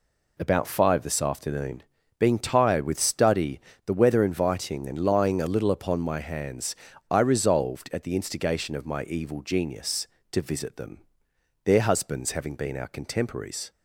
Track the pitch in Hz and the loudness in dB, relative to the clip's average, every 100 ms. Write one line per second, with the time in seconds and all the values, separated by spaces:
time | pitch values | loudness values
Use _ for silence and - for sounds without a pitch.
0 | _ _ _ - - 92 - - 95 87 | _ _ _ -8 0 0 0 2 4 4
1 | - - 73 71 - 71 69 64 _ _ | 0 -2 -2 -2 -4 -4 -4 -8 _ _
2 | _ _ 117 113 - 127 123 85 71 78 | _ _ 2 2 2 2 4 2 0 -2
3 | - - 110 101 76 67 - _ - 95 | -2 4 4 4 0 -6 -16 _ -6 4
4 | 120 117 101 87 90 95 - 71 69 71 | 4 6 2 2 0 0 -4 -6 -6 0
5 | 95 101 98 92 82 104 104 92 - 87 | 2 4 4 2 0 0 0 0 -2 -2
6 | 85 78 78 78 71 64 - - - - | -2 -4 -6 -6 -6 -8 -10 -10 -18 -20
7 | _ 98 123 123 110 82 64 65 - 85 | _ 2 4 4 4 4 2 -6 -8 -8
8 | 87 92 - 80 85 82 - 76 69 71 | -2 -2 -2 -4 -2 -2 -4 -6 -6 -6
9 | - 82 76 73 71 92 82 53 - - | -4 -6 -6 -8 -2 0 0 -6 -6 -6
10 | - _ _ 95 80 76 - - 57 - | -8 _ _ -4 -2 -6 -6 -10 -12 -14
11 | _ _ _ _ _ _ - 101 110 92 | _ _ _ _ _ _ 4 4 6 0
12 | - 69 64 80 73 67 71 65 64 - | 0 -6 -4 -6 -6 -6 -6 -6 -8 -10
13 | 69 - 120 64 50 - - _ | -6 -4 -4 -6 -10 -10 -12 _